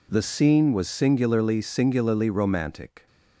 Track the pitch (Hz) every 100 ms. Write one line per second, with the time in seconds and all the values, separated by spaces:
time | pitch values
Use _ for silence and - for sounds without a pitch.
0 | _ 98 - - 147 151 151 104 87 -
1 | 139 139 120 113 110 110 - - 127 127
2 | 113 110 113 98 101 92 78 - 65 -
3 | _ _ _ _